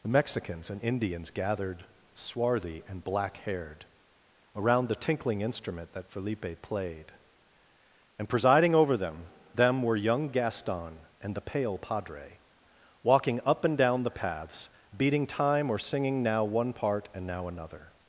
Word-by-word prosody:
The 110 - -5
Mexicans 105 - 0
and 100 0 -8
Indians 105 -9 -2
gathered, 95 -3 -3 0.3
swarthy 115 -10 -2
and 95 -3 -11
black 100 0 -2
haired, 85 -6 -7 0.7
around 120 +4 +3
the 110 - 0
tinkling 130 -10 -1
instrument 110 -7 -6
that 95 0 -11
Felipe 100 -4 -7
played; 85 -7 -6 1.1
and 105 0 -7
presiding 130 +8 +7
over 155 -5 +7
them 85 -5 -6 0.3
them 125 +2 +5
were 115 -2 +2
young 115 +8 +1
Gaston 90 -10 -3 0.2
and 100 0 -7
the 100 - -5
pale 125 -10 -2
Padre, - - -7 0.7
walking 130 0 +5
up 150 +5 +3
and 155 -2 +3
down 125 -2 +4
the 120 - 0
paths, - - -6 0.3
beating 140 +2 +3
time 145 -1 +2
or 105 - +1
singing 135 -1 0
now 110 -1 +2
one 115 +4 0
part 105 -2 -2
and 95 -1 -9
now 90 0 -5
another. 80 -2 -13
110 Hz, 145 wpm, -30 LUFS, 95-125 Hz, 1.1 s, presiding